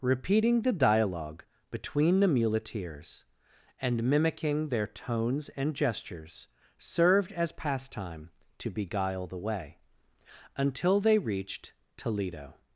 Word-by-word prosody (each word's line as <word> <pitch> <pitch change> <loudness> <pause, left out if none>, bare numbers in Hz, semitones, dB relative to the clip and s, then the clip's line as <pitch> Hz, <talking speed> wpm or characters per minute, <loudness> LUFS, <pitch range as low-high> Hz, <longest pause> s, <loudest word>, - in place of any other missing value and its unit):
Repeating 205 - +3
the 255 - +3
dialogue 100 - +2 0.3
between 170 +6 +2
the 200 - +6
muleteers, 110 - -1 0.6
and 120 -3 0
mimicking 150 +2 +1
their 110 -5 0
tones 120 +4 -2
and 140 +2 -3
gestures, 95 - -4 0.3
served 185 +3 +3
as 170 -4 -1
pastime 105 - -6 0.3
to - - -5
beguile 95 -2 -3
the 90 - -9
way 90 -6 -5 0.8
until 140 +8 +2
they 215 +1 +5
reached 100 - -5 0.2
Toledo. 90 - -4
125 Hz, 110 wpm, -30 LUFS, 95-155 Hz, 0.8 s, the